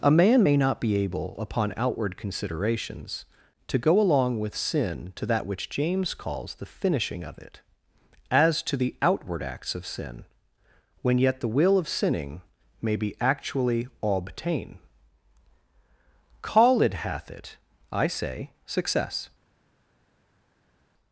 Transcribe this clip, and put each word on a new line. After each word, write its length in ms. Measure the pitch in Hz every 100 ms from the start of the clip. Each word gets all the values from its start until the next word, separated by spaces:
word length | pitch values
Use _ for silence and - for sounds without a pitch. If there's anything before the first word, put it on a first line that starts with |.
A 100 | 147
man 320 | 160 190 254
may 140 | 175
not 240 | 143 135 -
be 160 | 117
able, 400 | 101 98 87 85 -
upon 360 | 107 - 104
outward 400 | - 127 - 101 -
considerations, 1080 | 101 - 95 82 104 113 - 73 - - - _ _ _ -
to 100 | 127
go 220 | 151 190
along 400 | 214 139 127 117
with 160 | 107
sin 560 | - - 156 104 69 82
to 100 | -
that 200 | 110 113
which 240 | - 95 -
James 440 | - 156 185 180
calls 420 | - - 135 -
the 100 | -
"finishing" 580 | - - 190 139 - 87
of 140 | 78 -
it, 240 | - - _ _ _ _ _ - _
as 300 | 131 165 156
to 140 | - 127
the 180 | 123 -
outward 420 | 151 196 - 82
acts 320 | 71 64 -
of 100 | 87
sin, 400 | - - 71 60 - _ _ _ _ _ _ _
when 160 | 127 127
yet 220 | 131 131
the 60 | 117
will 300 | 120 180 196
of 100 | 165
sinning 520 | - 190 101 71 80 - _ _ _
may 140 | 113
be 200 | 107 104 -
actually 680 | 123 147 - 139 123 117 127 _
obtain 760 | 107 95 90 - 170 147 - 92 - _ _ _ _ _ _ _ _ _ _ _ _ _ _ _
call 400 | - 214 240 247
it 120 | -
hath 360 | 87 98 73 -
it, 280 | 50 - - _ _ _
I 160 | 101 156
say, 440 | - 73 65 143 _
success. 640 | - - 180 - - - - _ _ _ _ _ _ _ _ _ _ _ _ _ _ _ _ _ _